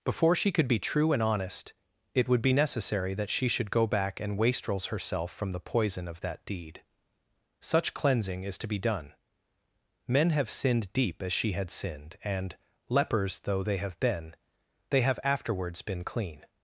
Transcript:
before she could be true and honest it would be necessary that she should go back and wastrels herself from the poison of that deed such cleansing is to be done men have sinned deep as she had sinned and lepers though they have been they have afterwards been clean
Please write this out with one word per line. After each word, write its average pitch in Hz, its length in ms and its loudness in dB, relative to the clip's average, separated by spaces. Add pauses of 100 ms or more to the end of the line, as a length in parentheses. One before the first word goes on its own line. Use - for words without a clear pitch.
before 165 320 4
she 196 160 2
could 151 160 2
be 117 120 4
true 156 320 0
and 127 100 2
honest 104 520 0 (400)
it 123 140 2
would 123 140 4
be 131 100 4
necessary 107 640 2
that 104 160 -4
she - 180 0
should 107 220 0
go 113 160 4
back 101 340 0
and 104 180 -2
wastrels 110 480 0
herself 90 460 -2
from 95 200 -4
the 90 80 -4
poison 101 480 -2
of 82 140 -10
that 85 220 -6
deed 85 380 -8 (800)
such - 340 0
cleansing 101 480 0
is 95 160 -4
to 107 100 -6
be 104 120 -2
done 92 340 -2 (920)
men 151 240 4
have 147 180 0
sinned 120 420 2
deep 107 300 0
as 92 100 -2
she 107 200 0
had 92 180 -2
sinned 76 540 -4
and 95 320 -4 (320)
lepers 117 540 0
though 98 200 0
they 98 160 0
have 92 220 -6
been 85 340 -2 (560)
they 135 120 2
have 127 220 0
afterwards 92 600 -2
been 90 200 -4
clean 87 440 -6 (160)